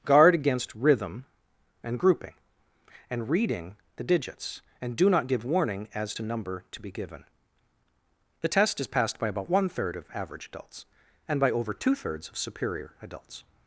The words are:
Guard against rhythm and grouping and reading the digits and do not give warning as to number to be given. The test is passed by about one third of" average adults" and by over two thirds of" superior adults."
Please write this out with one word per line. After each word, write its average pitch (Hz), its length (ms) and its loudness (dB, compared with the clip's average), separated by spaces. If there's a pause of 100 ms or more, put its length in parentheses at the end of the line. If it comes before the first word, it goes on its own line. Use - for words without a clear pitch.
Guard 156 280 10
against 131 400 0
rhythm 110 520 2 (580)
and 120 160 -4
grouping 180 340 2 (760)
and 117 200 -4
reading 120 460 -2 (220)
the 120 60 -6
digits - 580 -2 (200)
and 120 140 -6
do 180 140 4
not 156 180 2
give 120 180 0
warning 120 480 -2
as 107 220 -4
to - 100 -6
number 107 500 -4
to - 80 -14
be 101 120 -10
given. 82 320 -10 (1200)
The - 60 -2
test 202 320 2
is 131 80 -4
passed 117 300 0
by 113 100 -2
about 101 220 -4
one 190 180 2
third 92 280 -4
of" 85 180 -10
average 87 340 -8
adults" - 380 -16 (420)
and 147 120 -2
by 131 100 4
over 110 240 -2
two 269 220 2
thirds 80 320 -6
of" - 100 -12
superior 82 640 -6
adults." - 420 -14 (220)